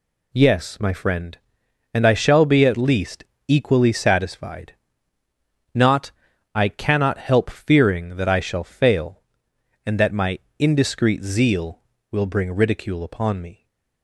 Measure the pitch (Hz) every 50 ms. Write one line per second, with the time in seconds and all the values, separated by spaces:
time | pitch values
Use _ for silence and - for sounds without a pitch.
0 | _ _ _ _ _ _ _ 123 139 135 104 82 - - - - 104 98 90 -
1 | - 98 90 85 87 85 - _ _ _ _ _ _ _ _ _ _ _ - 113
2 | 117 113 110 - - - 147 156 160 143 143 139 135 131 110 117 120 139 139 104
3 | 90 - - _ - _ _ _ _ - 143 147 - - 139 127 123 117 107 -
4 | - 113 95 90 92 90 - _ - 92 85 82 85 - _ _ _ _ _ _
5 | _ _ _ _ _ _ _ _ _ _ _ _ _ _ _ 120 123 131 135 139
6 | - - _ _ _ _ _ _ _ _ _ 107 104 104 - - - - 147 147
7 | 139 135 - - - - 131 123 - - - - _ - 151 147 127 101 92 85
8 | 87 87 90 92 92 92 92 92 92 - - 87 85 - - _ 135 127 104 85
9 | 78 87 - _ _ _ _ _ _ _ _ _ _ _ _ _ _ 107 107 101
10 | 104 95 98 101 95 92 92 - _ _ _ _ 147 156 151 143 131 - - -
11 | 120 113 101 - 98 98 95 107 127 123 101 87 82 82 82 _ _ _ _ _
12 | _ _ - 104 101 95 87 104 92 90 90 95 110 110 107 - - 104 92 85
13 | 104 101 - - 110 110 101 92 85 85 87 _ _ _ _ _ _ _ _ _